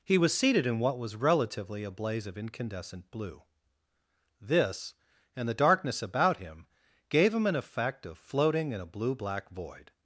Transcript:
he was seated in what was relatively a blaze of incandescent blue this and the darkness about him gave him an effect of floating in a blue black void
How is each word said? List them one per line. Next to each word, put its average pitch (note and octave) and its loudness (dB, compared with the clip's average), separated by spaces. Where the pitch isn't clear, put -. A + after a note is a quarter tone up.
he F#3+ 4
was E3+ 4
seated B3 2
in A#2 0
what B2 0
was A2+ -6
relatively A2 0
a G2+ -6
blaze A2 -4
of F#2+ -10
incandescent G#2 -10
blue F#2 -8
this A2 0
and B2 -2
the A#2 0
darkness D3 4
about C3+ 0
him D#2+ -14
gave F3+ 4
him A3 0
an F#3+ 2
effect B2 -4
of E2 -12
floating D3+ 0
in G2+ -6
a F2+ -8
blue A2 -2
black G2 -6
void F2 -12